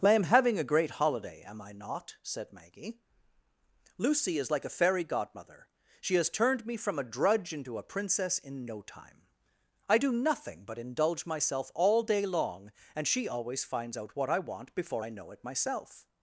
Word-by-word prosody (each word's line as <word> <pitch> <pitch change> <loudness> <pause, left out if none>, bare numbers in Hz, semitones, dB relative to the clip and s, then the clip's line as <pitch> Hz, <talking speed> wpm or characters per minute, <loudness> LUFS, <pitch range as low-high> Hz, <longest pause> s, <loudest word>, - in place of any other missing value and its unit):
"I 205 +2 +9
am 220 -2 +5
having 245 +3 +6
a - - +1
great 155 +1 +3
holiday, 150 -7 -1
am 105 +1 -13
I 100 0 -14
not?" 100 0 -8
said - - -6
Maggie. 100 - -13 1.0
"Lucy 250 - +2
is 140 - -2
like 150 -3 0
a - - -6
fairy 180 0 +4
godmother; - - -6 0.3
she 190 - -2
has 170 -2 +4
turned 235 +2 +2
me 235 -1 -4
from 205 -7 -2
a 140 - 0
drudge 175 - +2
into 130 -7 -7
a - - -8
princess 195 -2 +1
in 135 -2 -10
no 110 -3 -8
time. - - -18 0.6
I 215 - +8
do 270 0 +1
nothing 240 - -1
but 110 +2 -10
indulge 155 +9 -1
myself 150 -4 0
all 205 +7 +5
day 210 -3 +1
long, 105 - -3 0.2
and 155 -1 -3
she 255 -3 +3
always 120 +2 -3
finds 120 0 -5
out 105 +3 -10
what 140 0 -1
I - - +4
want 130 -9 -8
before 170 -11 -3
I 110 +1 -6
know 100 -5 -13
it - - -18
myself." - - -3
160 Hz, 190 wpm, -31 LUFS, -, 1.0 s, I